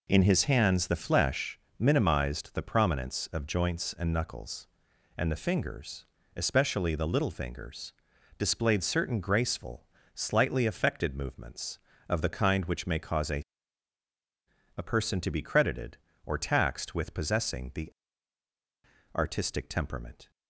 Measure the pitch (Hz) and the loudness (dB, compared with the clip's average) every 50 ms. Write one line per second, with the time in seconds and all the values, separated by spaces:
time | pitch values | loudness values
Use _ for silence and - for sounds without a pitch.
0 | _ - 98 98 92 98 95 - - - 135 127 110 98 92 90 - - 127 - | _ 4 6 6 8 8 6 4 4 2 4 4 6 4 4 2 2 0 -2 -4
1 | - - 160 135 78 67 67 - - - - _ _ _ _ _ 107 135 - 139 | 0 2 4 4 4 2 0 -4 -6 -8 -10 _ _ _ _ _ 2 4 4 6
2 | 104 85 76 71 71 71 71 - - - _ - 71 - - 113 110 95 78 67 | 4 4 4 4 2 0 -2 -4 -8 -6 _ -8 -8 0 2 2 4 4 2 0
3 | 64 67 - - - - - 78 71 - - 87 87 87 85 82 - - - - | -2 -6 -8 -8 -10 -6 -6 -6 -6 -2 0 2 2 2 0 -2 -6 -10 -6 -2
4 | 85 85 82 82 82 - - 58 55 - - - - _ _ _ _ _ _ _ | -2 0 0 0 -2 -4 -8 -12 -12 -12 -12 -14 -14 _ _ _ _ _ _ _
5 | _ _ _ - 87 82 78 - - 170 185 160 - 65 53 58 73 - - - | _ _ _ -2 0 0 0 0 -2 -2 -2 0 -2 -4 -8 -10 -12 -14 -14 -16
6 | _ _ _ _ _ _ _ - 87 - - 131 143 - - 104 90 85 80 73 | _ _ _ _ _ _ _ -6 -6 2 2 2 2 2 0 0 0 0 0 0
7 | 80 80 95 143 160 104 85 - 65 60 58 57 55 55 - - - - _ _ | 0 0 2 0 0 -2 -4 -6 -8 -8 -8 -10 -12 -12 -12 -14 -16 -16 _ _
8 | _ _ _ _ _ _ - _ 101 - - - 117 113 110 98 87 - - 165 | _ _ _ _ _ _ -6 _ -2 -2 0 2 4 4 4 4 2 0 0 0
9 | 170 - 123 104 87 - 98 110 123 - - - - 60 60 - _ _ _ _ | 0 0 -2 -4 2 2 2 2 2 0 -4 -6 -8 -12 -12 -12 _ _ _ _
10 | _ _ _ - - - - 107 127 - - 131 120 110 - - - 139 - - | _ _ _ -10 -6 2 4 4 4 4 2 2 2 2 2 2 0 0 0 0
11 | - 76 67 69 69 67 - - 57 58 - - - - - _ _ _ _ _ | -2 -2 -2 -2 -4 -6 -6 -10 -14 -14 -12 -10 -10 -10 -10 _ _ _ _ _
12 | _ - 87 82 78 87 - - 110 95 95 98 90 85 87 - - 87 82 78 | _ -2 -2 0 0 -2 0 2 2 4 4 2 2 0 -2 -2 0 -2 -2 -2
13 | - - 85 78 76 76 78 71 76 _ _ _ _ _ _ _ _ _ _ _ | -2 -2 -2 -2 0 0 -2 -4 -4 _ _ _ _ _ _ _ _ _ _ _
14 | _ _ _ _ _ _ _ _ _ _ _ _ _ _ _ - - - - 110 | _ _ _ _ _ _ _ _ _ _ _ _ _ _ _ -12 -6 0 0 0
15 | - - 107 92 - 95 76 78 73 - - 147 143 95 64 60 58 58 - _ | 0 0 -2 -2 -2 0 -2 -2 -4 2 2 2 2 2 -2 -4 -8 -12 -12 _
16 | _ _ _ _ _ - 78 73 - - 147 139 95 67 - - - - - 85 | _ _ _ _ _ -4 -4 -4 -2 0 0 2 2 0 -2 -4 -12 -6 -4 -4
17 | 76 - - - 78 - 104 113 - - - 64 64 67 - 80 78 - _ _ | -4 -4 -4 -4 -2 0 0 -2 -2 -4 -6 -6 -8 -8 -8 -8 -8 -8 _ _
18 | _ _ _ _ _ _ _ _ _ _ _ _ _ _ _ _ _ _ _ _ | _ _ _ _ _ _ _ _ _ _ _ _ _ _ _ _ _ _ _ _
19 | _ _ - - 78 - - - 90 - - 76 69 _ - - 76 - - 60 | _ _ -2 -2 -2 0 -2 -4 -4 -2 -4 -6 -8 _ -4 -4 -2 -2 -6 -8
20 | 58 58 - _ - _ _ _ _ | -8 -10 -14 _ -20 _ _ _ _